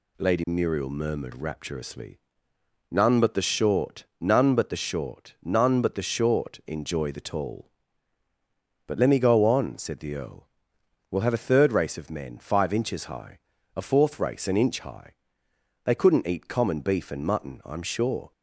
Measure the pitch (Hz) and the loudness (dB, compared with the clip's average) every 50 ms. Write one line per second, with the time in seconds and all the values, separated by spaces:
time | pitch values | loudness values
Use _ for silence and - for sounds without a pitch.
0 | _ _ _ _ 90 92 92 82 85 85 87 87 87 82 80 73 67 67 71 73 | _ _ _ _ 0 0 0 0 0 -2 -2 0 0 0 -2 -2 -4 -4 -6 -4
1 | 76 78 76 73 67 64 60 64 73 80 69 _ - - 73 64 - - - 64 | -4 -4 -4 -4 -6 -10 -10 -8 -8 -8 -8 _ -10 -10 -10 -10 -10 -12 -12 -14
2 | 57 50 50 _ _ _ _ _ _ _ _ _ _ _ _ _ _ _ - 95 | -14 -14 -16 _ _ _ _ _ _ _ _ _ _ _ _ _ _ _ 2 4
3 | 104 120 123 120 113 104 - 98 90 - - - 110 107 101 90 69 - - - | 6 6 6 6 4 4 2 0 -2 0 0 2 2 2 2 2 0 -4 -10 -20
4 | - _ _ _ 82 92 107 120 135 139 131 117 110 - - - - - - 85 | -20 _ _ _ 2 4 6 6 6 6 4 2 2 0 -4 -6 -6 -4 -4 -4
5 | 73 64 - - _ - _ _ _ - 95 113 120 131 131 123 117 110 - 101 | -4 -6 -10 -16 _ -20 _ _ _ 0 2 2 4 4 4 2 2 0 -2 -2
6 | 90 - - - 117 117 117 87 - - - - _ - 78 78 76 - 85 80 | -6 -4 -2 0 2 2 2 0 -2 -6 -12 -18 _ -8 -8 -6 -6 -4 -2 -2
7 | 76 73 69 76 _ - - 78 71 62 53 50 - _ _ _ _ _ _ _ | -2 -2 -6 -8 _ -8 -6 -6 -6 -6 -10 -14 -18 _ _ _ _ _ _ _
8 | _ _ _ _ _ _ _ _ _ _ _ _ _ _ _ _ _ - 78 73 | _ _ _ _ _ _ _ _ _ _ _ _ _ _ _ _ _ -8 0 2
9 | 123 135 139 131 120 123 120 110 104 110 123 135 113 69 57 - - - 76 - | 4 4 4 4 4 4 6 6 6 4 4 2 0 -4 -6 -10 -8 -10 -8 -8
10 | - 73 71 71 64 53 50 50 _ _ _ _ _ _ _ _ _ _ _ _ | -8 -8 -6 -6 -8 -10 -14 -18 _ _ _ _ _ _ _ _ _ _ _ _
11 | _ _ 92 95 107 120 117 117 - - 127 135 147 143 113 95 82 78 - - | _ _ -2 0 0 0 -2 -2 0 2 4 4 6 4 4 2 0 0 -4 -10
12 | 76 - 78 76 69 62 60 - - - 104 101 98 85 98 113 113 - - 82 | -10 -10 -10 -10 -10 -10 -14 -16 -4 0 2 2 2 2 0 -2 -2 -2 -6 -8
13 | - - 69 60 53 50 - _ _ _ _ _ _ _ _ - - - 135 139 | -8 -8 -10 -12 -12 -14 -20 _ _ _ _ _ _ _ _ -10 -4 2 4 4
14 | 151 147 - - 95 65 57 - - 98 95 101 120 135 110 - - 67 57 50 | 4 2 0 -4 -4 -4 -4 -6 -4 0 2 2 2 0 -2 -6 -12 -12 -14 -14
15 | 50 - _ _ _ _ _ _ _ _ _ _ _ _ _ _ _ 117 120 - | -18 -20 _ _ _ _ _ _ _ _ _ _ _ _ _ _ _ -2 0 4
16 | - 185 165 123 - 85 90 82 _ - - 123 123 101 82 76 69 95 98 90 | 4 4 4 4 0 -2 -6 -6 _ -4 -2 0 0 0 0 -2 0 0 -2 -2
17 | - - 76 71 71 87 104 - - 67 65 - - - 76 87 87 - - - | -2 -6 -8 -4 -2 -2 -2 -2 -4 -10 -14 -14 -14 -12 -10 -8 -8 -8 -4 -2
18 | 117 131 120 71 - - _ _ | -2 -2 -2 -6 -8 -14 _ _